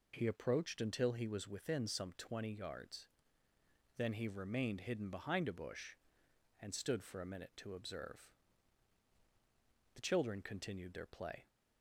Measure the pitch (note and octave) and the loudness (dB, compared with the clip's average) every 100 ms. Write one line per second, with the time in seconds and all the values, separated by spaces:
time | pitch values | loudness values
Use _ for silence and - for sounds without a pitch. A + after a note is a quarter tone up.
0 | _ - A2+ G#2+ - C3 E3 - A2 - | _ 2 2 4 4 4 4 0 0 4
1 | B2 A#2 A2 G#2 G2 G2+ - D#3 A2 - | 4 4 0 0 -2 -6 0 0 2 0
2 | F#2 - - A2+ A2 G#2 F2+ B1 - - | -2 -6 -4 -2 -2 -2 -4 -4 -8 -12
3 | - _ _ _ _ _ _ _ _ - | -12 _ _ _ _ _ _ _ _ 0
4 | A#2 G#2+ A2+ G2 F#2+ A#2+ B2 F#2+ A#2+ A2+ | 2 2 0 0 0 2 2 0 -2 -2
5 | G2+ F#2 - F3+ C#3+ F2 C#2+ - - - | -2 -2 0 2 2 0 -6 -6 -10 -14
6 | _ _ _ _ _ _ G#2 - - A2+ | _ _ _ _ _ _ -6 -2 2 2
7 | - F#2+ F2+ F#2+ E2 - G#2 F#2+ G#2+ F#2 | 0 -6 -6 -6 -8 -10 -8 -6 -6 -6
8 | - - - _ _ _ _ _ _ _ | -6 -10 -18 _ _ _ _ _ _ _
9 | _ _ _ _ _ _ _ _ _ - | _ _ _ _ _ _ _ _ _ -6
10 | - F#3 B2 G2 - F#2+ - G2 F2+ F2+ | 4 6 6 0 -4 -6 -4 -4 -6 -6
11 | E2+ - F2+ - - _ _ _ | -8 -6 -6 -6 -12 _ _ _